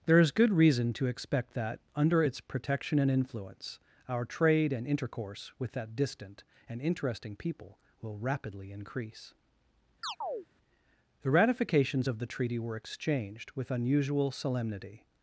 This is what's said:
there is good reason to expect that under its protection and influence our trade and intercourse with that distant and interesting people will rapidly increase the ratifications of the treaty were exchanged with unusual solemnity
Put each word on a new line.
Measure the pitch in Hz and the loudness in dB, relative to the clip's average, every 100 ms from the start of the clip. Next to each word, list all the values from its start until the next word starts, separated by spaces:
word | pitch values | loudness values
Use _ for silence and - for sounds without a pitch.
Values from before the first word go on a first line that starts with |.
| - | 6
there | 165 | 6
is | 160 | 6
good | - 226 | 4 4
reason | 180 160 123 120 | 6 6 6 0
to | 113 | 0
expect | 127 120 - 135 - | -2 -4 -2 -2 -2
that | 127 110 113 _ | -6 -6 -8 _
under | - 151 165 | 2 4 4
its | 151 - | 2 -2
protection | - 127 - 139 - 147 | -8 -8 -4 -4 0 2
and | 135 | 2
influence | 131 127 110 95 95 - - _ _ - | 2 0 -6 -10 -12 -16 -16 _ _ -6
our | 123 | -6
trade | 123 - 160 156 156 | -4 2 4 6 2
and | 123 131 | 0 -2
intercourse | 143 - - 101 104 - _ | -2 -2 -6 -8 -10 -16 _
with | 123 | -6
that | 127 110 110 | -6 -8 -2
distant | 139 - 98 98 _ _ - | -4 -4 -16 -18 _ _ -12
and | 117 | -4
interesting | 151 175 131 113 110 | -2 -2 -2 -4 -8
people | 101 170 - 92 - _ _ | -6 -6 -6 -14 -20 _ _
will | 110 104 | -10 -6
rapidly | 120 139 110 98 98 | -4 -4 -6 -10 -12
increase | 101 101 131 110 - - _ _ _ _ _ _ _ - - 784 480 339 _ _ _ _ _ _ _ | -12 -8 -8 -8 -14 -20 _ _ _ _ _ _ _ -12 -8 -8 -8 -10 _ _ _ _ _ _ _
the | 135 | 2
ratifications | 151 226 240 233 156 131 135 131 | 6 4 2 2 4 4 0 -2
of | 110 | -4
the | 117 | -6
treaty | - 123 120 | -4 -2 -2
were | 117 110 | -4 -8
exchanged | - - - 139 98 110 - - | -10 -6 0 0 -2 -10 -10 -8
with | 123 | -4
unusual | 123 120 143 139 143 139 | 0 2 2 2 0 0
solemnity | - 139 127 113 101 98 107 _ _ | -2 -2 -2 -2 -6 -10 -16 _ _